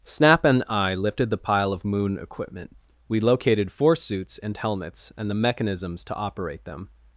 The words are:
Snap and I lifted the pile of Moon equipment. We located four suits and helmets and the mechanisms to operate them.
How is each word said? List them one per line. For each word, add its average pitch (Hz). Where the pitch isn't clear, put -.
Snap 156
and 131
I 98
lifted 107
the 107
pile 101
of 90
Moon 101
equipment. -
We 110
located 110
four 156
suits -
and 104
helmets 95
and 104
the 104
mechanisms 101
to -
operate 95
them. 85